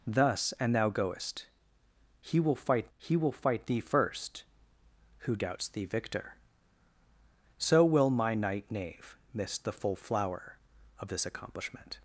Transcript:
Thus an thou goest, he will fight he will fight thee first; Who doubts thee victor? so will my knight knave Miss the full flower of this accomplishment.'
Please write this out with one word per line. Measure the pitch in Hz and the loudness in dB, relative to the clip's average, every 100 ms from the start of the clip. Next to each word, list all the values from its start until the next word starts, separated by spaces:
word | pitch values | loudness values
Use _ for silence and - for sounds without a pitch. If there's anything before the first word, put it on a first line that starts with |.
| - | 0
Thus | 110 135 98 - - | 2 4 2 -4 -2
an | 120 | 2
thou | 117 107 | 4 4
goest, | 101 95 87 - - - _ _ _ _ _ _ _ | 2 -2 -2 -10 -12 -16 _ _ _ _ _ _ _
he | - 160 | 0 2
will | 156 | 2
fight | 135 - 123 - _ | 0 2 0 0 _
he | - 165 | 0 2
will | 156 | 2
fight | - 139 117 - | 0 0 0 -2
thee | 120 | -4
first; | - 147 104 - - - - _ _ _ - _ - - | 2 2 2 -2 -12 -14 -20 _ _ _ -20 _ -20 -10
Who | - 107 | -4 -2
doubts | 90 90 - | -4 -6 -8
thee | - 95 | -6 -4
victor? | 110 - 98 - - _ _ _ _ _ _ _ _ _ _ _ _ | -4 -2 -8 -8 -20 _ _ _ _ _ _ _ _ _ _ _ _
so | - 160 | 4 6
will | 170 156 135 | 6 6 4
my | 123 113 | 4 2
knight | 110 104 101 - | 0 0 -4 -6
knave | 107 87 - - - _ | -8 -8 -12 -20 -20 _
Miss | 110 95 - | -6 -6 -4
the | 110 | -8
full | - 104 92 | -4 -4 -4
flower | - 110 98 90 - - _ - - - | -2 -2 -2 -6 -12 -20 _ -20 -20 -14
of | 98 | -8
this | 92 | -6
accomplishment.' | 87 - - 87 - - - - | -6 -10 -12 -12 -12 -14 -16 -16